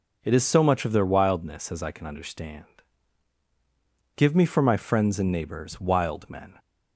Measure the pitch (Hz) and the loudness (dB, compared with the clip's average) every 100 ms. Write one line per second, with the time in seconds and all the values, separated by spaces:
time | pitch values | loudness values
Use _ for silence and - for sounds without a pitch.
0 | _ _ 110 127 - 160 151 131 117 107 | _ _ 2 2 4 4 4 2 2 0
1 | 95 98 95 92 82 78 - 85 80 - | 2 2 2 0 -4 -12 -10 -8 -8 -10
2 | 80 73 78 - 80 76 - _ _ _ | -12 -12 -14 -12 -12 -12 -20 _ _ _
3 | _ _ _ _ _ _ _ _ _ _ | _ _ _ _ _ _ _ _ _ _
4 | _ - 147 165 170 - 135 104 - 113 | _ 0 2 4 2 4 2 2 0 2
5 | 104 95 95 87 76 80 80 - 92 90 | 2 0 -2 -2 -6 -10 -12 -8 0 0
6 | 85 76 - 71 - - _ _ _ | 0 -6 -12 -16 -16 -20 _ _ _